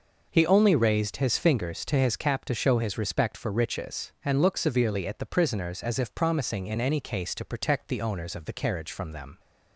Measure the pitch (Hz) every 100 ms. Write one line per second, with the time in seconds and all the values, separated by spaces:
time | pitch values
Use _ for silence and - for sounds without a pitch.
0 | _ _ _ 160 165 196 214 147 110 107
1 | 107 - 131 - 175 123 87 82 - 139
2 | 131 - 147 135 - 120 143 120 113 -
3 | 107 - 123 - 110 101 117 - - -
4 | - _ 147 135 180 - 156 123 117 101
5 | 87 - - - 131 110 87 90 117 120
6 | 127 - 165 160 - 101 95 107 127 151
7 | - 104 85 - 110 - - 143 - 120
8 | 113 95 85 85 78 - 127 87 78 -
9 | 85 76 69 69 _ _ _